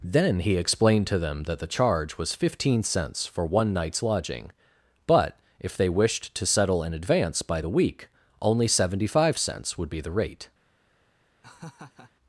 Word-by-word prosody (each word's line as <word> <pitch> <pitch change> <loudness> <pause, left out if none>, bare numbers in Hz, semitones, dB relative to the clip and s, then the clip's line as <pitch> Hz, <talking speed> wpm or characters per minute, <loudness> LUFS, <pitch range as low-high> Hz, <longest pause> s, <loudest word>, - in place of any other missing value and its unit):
Then 90 +1 +2
he 95 +1 +1
explained 105 +4 +4
to 100 -2 0
them 75 -3 -5
that 85 +1 -6
the 80 - -8
charge 85 - 0
was 80 0 -2
fifteen 140 -8 0
cents - - -2
for 90 - -4
one 105 +5 +2
night's 85 -3 -3
lodging, 105 -8 -3 0.5
but - - +4 0.2
if - - -9
they 95 - +2
wished 105 +6 0
to - - -4
settle 95 -1 +3
in 80 +1 -6
advance 80 +2 0
by 80 -1 -3
the 80 +1 -5
week - - 0 0.3
only 115 +2 +2
seventy 100 +1 +2
five 155 +4 +3
cents - - -3
would - - -6
be 80 - -7
the 75 - -9
rate. - - -4
95 Hz, 165 wpm, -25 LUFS, 85-110 Hz, 0.5 s, explained